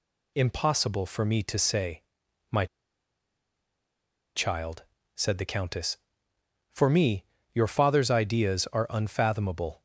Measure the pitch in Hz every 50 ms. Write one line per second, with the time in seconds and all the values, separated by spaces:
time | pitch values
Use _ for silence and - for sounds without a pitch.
0 | _ _ _ _ _ _ _ 147 127 120 - - - 156 147 - - 113 98 101
1 | 95 - - - 110 107 110 110 98 - - 104 - - - 104 95 87 82 -
2 | _ _ _ _ _ _ _ _ _ _ - 107 95 - _ _ _ _ _ _
3 | _ _ _ _ _ _ _ _ _ _ _ _ _ _ _ _ _ _ _ _
4 | _ _ _ _ _ _ _ - - 104 87 82 82 82 82 - - _ _ _
5 | _ _ _ - - - 101 92 98 - - 104 92 85 - 90 82 - - _
6 | _ _ _ _ _ _ _ _ _ _ _ _ _ _ _ - 143 135 147 180
7 | 170 123 104 95 _ _ _ _ _ _ _ 117 113 107 - - 143 143 139 147
8 | 131 113 127 117 110 95 113 117 107 98 95 90 - - - 113 113 - - 110
9 | 107 104 - - 117 110 107 110 104 95 87 82 87 80 - _